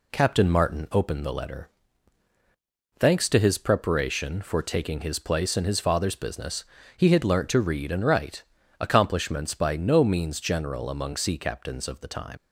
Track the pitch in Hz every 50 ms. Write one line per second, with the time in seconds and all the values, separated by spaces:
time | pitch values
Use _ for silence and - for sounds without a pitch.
0 | _ _ - - 143 135 - - 101 87 85 85 85 - - 76 78 - - 101
1 | 95 - 80 71 - - 67 65 - - 67 - - _ _ _ _ _ _ _
2 | _ _ _ _ _ _ _ _ _ _ _ _ _ _ _ _ _ _ _ _
3 | - 131 90 90 - - - 110 104 101 90 - _ - 107 - - - 82 76
4 | 67 64 - - - 71 85 101 101 - - 82 - - - 87 80 - 80 73
5 | - 78 76 - _ - - 80 90 - - 104 87 98 104 - - 92 85 90
6 | 95 98 - _ - 55 - - - 78 - - - _ _ - - - _ -
7 | 180 175 175 175 - 101 90 92 80 - - 127 110 85 78 71 71 71 82 90
8 | 107 143 160 90 73 71 - - _ _ _ _ _ _ _ _ - - - 113
9 | 104 - - 87 - - - 73 76 - - _ - 76 76 78 85 107 151 165
10 | 143 107 92 87 85 78 76 - - - 87 80 78 71 67 60 60 64 69 71
11 | 69 71 71 - - - 87 69 - - 58 - _ 67 65 64 - - 67 -
12 | - - - - - 50 - - _ _